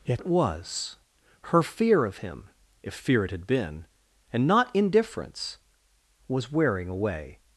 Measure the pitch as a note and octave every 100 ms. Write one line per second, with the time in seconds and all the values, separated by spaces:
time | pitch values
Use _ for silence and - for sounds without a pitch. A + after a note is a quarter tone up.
0 | - A#2+ F#3 F3 B2+ D#2+ - - - -
1 | _ _ _ _ - E3+ D#3 - A3+ F#3+
2 | A2 - F#2+ C#2+ G2+ _ _ _ G#2 -
3 | - A#2+ F#2 F2+ F2+ C3 E2+ D#2 E2 _
4 | _ _ _ A#2 C#3 G#3+ B3 G3 G3+ G#3+
5 | A3+ - - - - - _ _ _ _
6 | _ _ - C3 B2 D3+ D3 F#2+ F2+ F#2
7 | G#2 D#2+ C#2+ - _